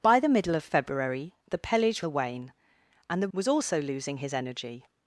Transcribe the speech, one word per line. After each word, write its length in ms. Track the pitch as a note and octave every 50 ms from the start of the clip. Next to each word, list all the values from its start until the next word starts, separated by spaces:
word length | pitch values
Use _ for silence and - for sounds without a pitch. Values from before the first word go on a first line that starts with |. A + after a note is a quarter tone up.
| -
By 160 | A3 A#3 B3+
the 100 | B3+ D4+
middle 260 | C4+ G#3+ F3+ F3 E3
of 80 | D#3 -
February 720 | - - D3+ C#3 - C#3 C3+ C3 C3 C3 C3+ C#3+ F3+ _ _ _ _
the 80 | - E3+
pelage 420 | - - A3+ A3+ A3+ A3+ A3 -
the 80 | - E3
wane, 440 | C#3+ C#3+ C3 A#2+ B2 B2+ B2 B2+ _ _ _ _ _ _ _ _ _ _ _ -
and 120 | E3 F3+
the 60 | G3+ G3 F3+
was 160 | F#3+ F#3+ B3
also 320 | C#4+ D#4 - - F3 D#3
losing 380 | C#3+ C#3 C#3 C3+ C3 C#3+ C#3+ C3
his 140 | C#3+ C#3 C#3
energy. 520 | C3 B2+ B2+ B2 - - A#2+ A#2+ B2 _ _ _ _ _